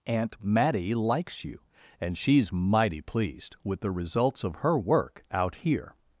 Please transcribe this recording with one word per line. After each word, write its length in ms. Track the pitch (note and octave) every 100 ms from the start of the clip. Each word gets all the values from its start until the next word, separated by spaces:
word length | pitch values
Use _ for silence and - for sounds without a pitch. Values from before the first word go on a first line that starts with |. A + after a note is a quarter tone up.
Aunt 300 | - A#2 A2+ -
Mattie 540 | F#2+ G#2+ C#3+ A2+ F2+
likes 480 | A#2 A2 C3+ F3+ -
you, 160 | D2+ - _ _ - _
and 180 | F2+ F2
she's 340 | - C#3+ G2+
mighty 500 | F2+ F#2 G#2+ A2 D#2
pleased 540 | - A#2 G2+ B1 - -
with 180 | G2+ G2
the 100 | G2+
results 520 | F2+ E2+ A#2 B2+ -
of 140 | G2 E2+
her 200 | D3 D#3
work 460 | F2+ D3 - - _
out 240 | F#2 F2+
here. 400 | - E3 B2+ - - _ _